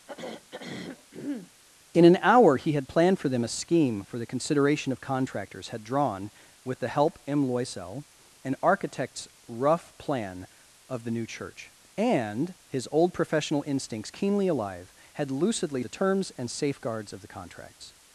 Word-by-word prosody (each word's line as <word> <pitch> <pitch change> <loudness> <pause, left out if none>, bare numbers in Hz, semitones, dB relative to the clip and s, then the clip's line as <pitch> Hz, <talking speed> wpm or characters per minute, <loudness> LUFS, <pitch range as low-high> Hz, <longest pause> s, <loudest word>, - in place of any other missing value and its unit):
In 170 - +9
an 175 +2 +11
hour 235 - +8
he 155 +3 -2
had 140 -3 -3
planned 180 +2 +4
for 150 - -1
them 125 -2 0
a 115 - -2
scheme 125 - +1
for 125 - -10
the 115 - -7
consideration 140 +2 +1
of 125 - -7
contractors; 130 -8 -5
had 120 -3 -10
drawn, 110 -5 -2 0.3
with 130 0 -7
the 125 - -3
help 150 +6 +1
M. 140 -1 0
Loisel, 125 -1 -5 0.4
an - - -2
architect's - - 0 0.2
rough 140 +8 0
plan 100 - -6 0.4
of 130 -3 -8
the 115 - -8
new 115 0 -4
church, - - -12 0.3
and, 135 - 0
his 130 -4 -5
old 170 +4 +4
professional 155 -3 -1
instincts 130 -7 -5
keenly 200 -1 0
alive, 100 - -4 0.2
had 145 -2 -5
lucidly 165 - -1
the 115 - -8
terms 190 - -1
and 120 -2 -7
safeguards 115 -6 -5
of 95 - -14
the - - -18
contracts. - - -16
135 Hz, 150 wpm, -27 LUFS, 115-155 Hz, 0.4 s, an